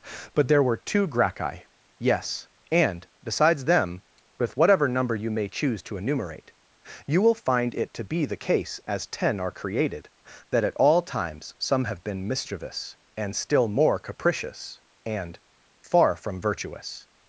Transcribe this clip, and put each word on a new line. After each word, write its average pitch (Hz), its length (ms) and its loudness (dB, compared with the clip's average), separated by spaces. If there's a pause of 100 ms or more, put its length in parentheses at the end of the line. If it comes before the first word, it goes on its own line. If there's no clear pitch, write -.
(320)
But 139 140 4
there 143 160 6
were 120 140 2
two - 280 0
Gracchi. 95 600 0 (320)
Yes; 117 480 -2 (240)
and, 117 360 0 (160)
besides 151 420 2
them,' 101 360 2 (380)
with 120 180 -2
whatever 160 300 6
number 123 280 0
you 110 140 -4
may 107 180 -2
choose 120 360 -2
to - 120 -8
enumerate. 98 580 -4 (520)
You 156 160 2
will 226 140 6
find 123 400 0
it 113 180 -4
to 117 100 -6
be 156 220 -2
the 101 100 -4
case, - 520 -2
as 101 180 -4
ten 123 340 -2
are 92 120 -2
created, 101 580 -4 (400)
that 120 140 2
at 101 140 -2
all 156 260 4
times 87 560 -6
some 131 260 0
have 104 180 -6
been 95 240 -4
mischievous, 92 720 -8 (180)
and 101 200 -4
still 127 320 2
more 110 320 2
capricious, - 840 -4 (240)
and: 95 340 -6 (440)
far 143 320 4
from 95 260 -6
virtuous. - 680 -6 (240)